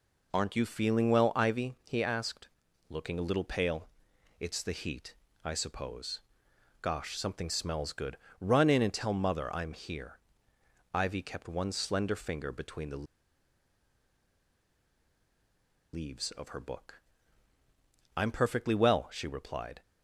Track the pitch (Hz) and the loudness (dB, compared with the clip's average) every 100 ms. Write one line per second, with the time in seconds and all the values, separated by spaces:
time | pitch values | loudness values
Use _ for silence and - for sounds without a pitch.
0 | _ _ _ 92 98 117 117 - 107 113 | _ _ _ 0 2 2 0 2 4 6
1 | 117 117 117 - 113 117 127 127 - 120 | 6 8 6 4 2 2 -4 -8 -4 0
2 | 107 113 113 - - _ _ _ _ 78 | 0 -2 -4 -8 -18 _ _ _ _ -6
3 | - 87 87 95 90 - 90 80 - _ | -4 -2 0 0 0 0 2 0 -6 _
4 | _ _ _ _ 85 - - 87 85 65 | _ _ _ _ -6 -4 -4 -4 -4 -6
5 | - - _ _ 80 80 - - 65 62 | -12 -20 _ _ -6 -4 -4 -6 -8 -8
6 | 64 - _ _ _ _ _ _ 90 78 | -10 -12 _ _ _ _ _ _ -4 -2
7 | - - 101 - 87 - 87 80 82 - | -4 -4 -6 -4 -4 -4 -2 -2 -4 -4
8 | 67 - - - 92 127 156 139 107 - | -6 -8 -20 -8 2 6 6 6 4 2
9 | 110 98 95 80 67 85 82 76 - 78 | 0 2 2 2 -2 -4 -6 -8 -8 -8
10 | 64 - _ _ _ _ _ _ _ 90 | -8 -16 _ _ _ _ _ _ _ 0
11 | 95 95 - 90 - 85 98 - - 98 | 2 0 -6 -10 -4 -2 -2 -2 0 2
12 | 101 101 - 80 69 65 78 - 76 69 | 2 -2 -2 -4 -4 -6 -10 -8 -6 -8
13 | 71 _ _ _ _ _ _ _ _ _ | -10 _ _ _ _ _ _ _ _ _
14 | _ _ _ _ _ _ _ _ _ _ | _ _ _ _ _ _ _ _ _ _
15 | _ _ _ _ _ _ _ _ _ 82 | _ _ _ _ _ _ _ _ _ -8
16 | 76 65 - - 76 67 62 62 - - | -8 -6 -8 -8 -10 -10 -8 -10 -12 -20
17 | _ _ _ _ _ _ _ _ _ _ | _ _ _ _ _ _ _ _ _ _
18 | _ - 110 - 120 120 - 107 113 90 | _ -2 -2 2 0 2 0 6 6 6
19 | - - 82 67 - 67 58 - _ _ | 0 -8 -6 -8 -6 -8 -8 -14 _ _